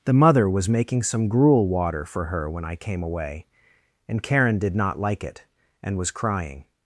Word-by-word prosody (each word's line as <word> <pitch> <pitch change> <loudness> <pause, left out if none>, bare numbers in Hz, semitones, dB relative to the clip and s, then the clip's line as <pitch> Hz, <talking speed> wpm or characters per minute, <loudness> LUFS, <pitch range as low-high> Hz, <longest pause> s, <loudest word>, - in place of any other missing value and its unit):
The 135 - +2
mother 135 -7 +7
was 95 -1 -1
making 115 +2 0
some 110 +1 0
gruel 125 -1 +5
water 85 -5 -2
for 90 - -6
her 80 -3 -5
when 85 +1 -8
I 80 +1 -8
came 90 -1 -7
away, 80 -1 -7 0.6
and 115 -2 -4
Karen 130 -6 +3
did 100 -1 -2
not 100 -2 -1
like 105 -1 -3
it, - - -12 0.4
and 100 0 -5
was 90 -1 -2
crying." 85 - -5
100 Hz, 195 wpm, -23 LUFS, 85-115 Hz, 0.6 s, mother